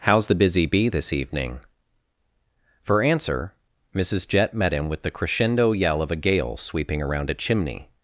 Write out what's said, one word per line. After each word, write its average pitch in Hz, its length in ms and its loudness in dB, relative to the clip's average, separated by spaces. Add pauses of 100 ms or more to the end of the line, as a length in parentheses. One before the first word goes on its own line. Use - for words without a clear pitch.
How's 107 240 4
the 104 60 4
busy 90 300 4
bee 98 240 2
this 80 240 -2
evening?" 67 480 -4 (1200)
For 104 220 2
answer 98 500 0 (400)
Missus 95 320 0
Jett - 300 0
met 95 180 0
him 76 160 -2
with 78 140 -4
the - 80 -4
crescendo 117 640 0
yell 85 280 0
of 78 100 -2
a 82 60 -2
gale 78 400 0
sweeping 76 460 -4
around 71 260 -4
a 73 60 -4
chimney. 76 560 -4 (140)